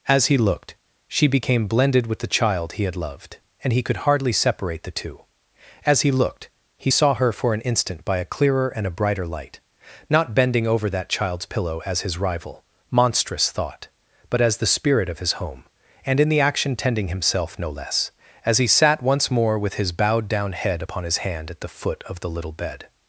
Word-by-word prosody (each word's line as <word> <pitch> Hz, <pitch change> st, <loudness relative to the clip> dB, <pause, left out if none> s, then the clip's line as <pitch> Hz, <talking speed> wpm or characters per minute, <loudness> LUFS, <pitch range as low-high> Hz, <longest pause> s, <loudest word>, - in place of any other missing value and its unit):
As 135 Hz, -3 st, +5 dB
he 140 Hz, -, +4 dB
looked, 110 Hz, -5 st, -1 dB, 0.3 s
she 150 Hz, -, +3 dB
became 125 Hz, -5 st, +1 dB
blended 125 Hz, +2 st, +3 dB
with 110 Hz, -1 st, -4 dB
the -, -, -5 dB
child 95 Hz, -8 st, 0 dB
he 105 Hz, -, -3 dB
had 95 Hz, -2 st, -3 dB
loved, 75 Hz, -6 st, -9 dB, 0.3 s
and 130 Hz, -, 0 dB
he 125 Hz, +2 st, +1 dB
could -, -, -2 dB
hardly 145 Hz, -3 st, +2 dB
separate 90 Hz, -5 st, 0 dB
the -, -, -9 dB
two. -, -, -8 dB, 0.6 s
As 145 Hz, -3 st, +5 dB
he 145 Hz, -, +3 dB
looked, 130 Hz, -1 st, -1 dB, 0.3 s
he 135 Hz, -, -1 dB
saw 140 Hz, +1 st, +5 dB
her 125 Hz, -1 st, +1 dB
for 120 Hz, +2 st, -1 dB
an 110 Hz, -, -3 dB
instant 95 Hz, -9 st, -1 dB
by 95 Hz, -2 st, -1 dB
a 90 Hz, -, -4 dB
clearer 135 Hz, -2 st, +1 dB
and 110 Hz, -4 st, -6 dB
a 95 Hz, -, -2 dB
brighter 100 Hz, +1 st, -1 dB
light, 80 Hz, -6 st, -10 dB, 0.5 s
not 155 Hz, -7 st, +2 dB
bending 125 Hz, -3 st, +3 dB
over 110 Hz, -2 st, +1 dB
that 95 Hz, -1 st, -5 dB
child's 90 Hz, -4 st, -2 dB
pillow 85 Hz, -7 st, -4 dB
as 95 Hz, -2 st, -1 dB
his 90 Hz, -4 st, -4 dB
rival, 90 Hz, -3 st, -5 dB, 0.3 s
monstrous 125 Hz, -1 st, +3 dB
thought, -, -, -7 dB, 0.4 s
but 120 Hz, -, 0 dB
as 115 Hz, -2 st, +4 dB
the -, -, -2 dB
spirit 140 Hz, -, +3 dB
of 85 Hz, -, -7 dB
his 90 Hz, -1 st, +1 dB
home, -, -, -9 dB, 0.4 s
and 135 Hz, +1 st, +1 dB
in 150 Hz, +1 st, +5 dB
the 155 Hz, -1 st, +4 dB
action 140 Hz, -1 st, +2 dB
tending 115 Hz, -4 st, -1 dB
himself 85 Hz, -1 st, -1 dB
no 85 Hz, -4 st, -4 dB
less, 75 Hz, -1 st, -2 dB, 0.3 s
as 115 Hz, 0 st, +4 dB
he 125 Hz, -, +3 dB
sat 150 Hz, +7 st, +6 dB
once 140 Hz, +2 st, +2 dB
more 115 Hz, -3 st, +2 dB
with 100 Hz, -2 st, -3 dB
his 100 Hz, -4 st, -1 dB
bowed 105 Hz, +4 st, 0 dB
down 100 Hz, -3 st, -2 dB
head 90 Hz, -2 st, -3 dB
upon 90 Hz, +2 st, -7 dB
his 85 Hz, 0 st, +1 dB
hand 80 Hz, -4 st, -6 dB
at 85 Hz, -, -13 dB
the -, -, -8 dB
foot -, -, -6 dB
of 90 Hz, -1 st, -10 dB
the 90 Hz, -, -6 dB
little 85 Hz, -1 st, -7 dB
bed. 80 Hz, -, -9 dB
110 Hz, 210 wpm, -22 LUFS, 90-130 Hz, 0.6 s, sat